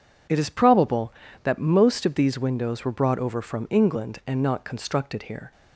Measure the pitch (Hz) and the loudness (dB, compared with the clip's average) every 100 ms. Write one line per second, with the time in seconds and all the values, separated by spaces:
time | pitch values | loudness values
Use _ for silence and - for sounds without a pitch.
0 | _ _ _ 156 147 - 247 233 139 117 | _ _ _ -2 -2 4 6 6 4 -2
1 | 113 - - - 131 127 156 180 233 - | -4 -12 -20 -6 -4 -2 2 4 4 4
2 | 180 143 139 127 127 123 120 117 127 113 | -4 0 0 0 -2 -2 -4 -4 -6 -2
3 | 135 127 127 117 - 113 113 214 214 113 | 0 0 -4 -6 -6 -8 0 2 2 0
4 | 113 - - 131 139 127 - 120 - 143 | -6 -10 -6 -2 0 -2 -6 -10 -4 -4
5 | 135 113 - 113 123 _ _ | -4 -10 -10 -14 -14 _ _